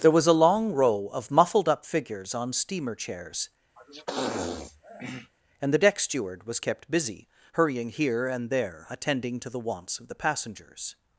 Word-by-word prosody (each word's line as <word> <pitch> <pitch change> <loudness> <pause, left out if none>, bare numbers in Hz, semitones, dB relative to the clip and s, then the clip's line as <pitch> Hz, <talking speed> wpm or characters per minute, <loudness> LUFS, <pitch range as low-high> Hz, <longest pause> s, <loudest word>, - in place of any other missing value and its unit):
There 160 +1 +8
was 165 - +6
a 170 - +9
long 190 +7 +5
row 100 -7 +3
of 125 -5 -6
muffled 170 +4 +5
up 150 - +2
figures 110 - -4
on 120 +1 -4
steamer 135 - -2
chairs, - - -6 2.1
and 140 +1 0
the 155 - +6
deck 205 0 +6
steward 90 -8 -2
was 115 0 -3
kept - - -5
busy 170 -1 -1 0.2
hurrying 135 -8 +1
here 130 -2 0
and 125 -2 -4
there 90 -12 -3
attending 125 -4 -2
to - - -10
the 125 - -6
wants 110 -6 -5
of - - -21
the - - -11
passengers. - - -4
130 Hz, 160 wpm, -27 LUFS, 115-160 Hz, 2.1 s, a